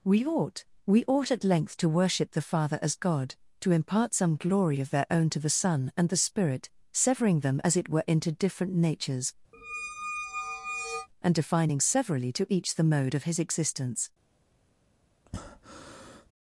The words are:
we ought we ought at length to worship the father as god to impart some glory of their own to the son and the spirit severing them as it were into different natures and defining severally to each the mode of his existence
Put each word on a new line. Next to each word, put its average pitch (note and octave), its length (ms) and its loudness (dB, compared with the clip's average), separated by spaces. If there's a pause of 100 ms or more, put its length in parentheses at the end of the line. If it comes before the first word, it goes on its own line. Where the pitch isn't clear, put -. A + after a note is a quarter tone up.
we G#3 220 4
ought D4 400 -2 (220)
we G#3+ 180 4
ought C4+ 240 2
at A#3+ 140 0
length F#3 340 2
to E3+ 120 2
worship E3+ 420 0
the D#3 100 -2
father D3+ 400 -2
as D#3 140 -2
god C#3+ 400 -2 (240)
to F#3+ 120 0
impart G3 440 0
some E3+ 200 2
glory F3 460 0
of C#3 80 -4
their C#3+ 220 0
own E3 180 4
to D3+ 100 -2
the D3 120 0
son D3 440 0
and F3 140 2
the F#3 80 0
spirit D3+ 540 -2 (200)
severing A3+ 500 2
them C3+ 240 0
as F3 100 2
it - 140 0
were D#3 180 0
into D#3+ 240 2
different F#3 440 -2
natures C#3+ 600 0 (1900)
and F3 120 4
defining D#3+ 460 0
severally C3 540 -2
to F#3+ 160 -2
each F#3 260 -2
the E3+ 80 2
mode C#3+ 320 2
of C#3 80 -2
his E3 160 -4
existence C#3+ 680 -4 (2250)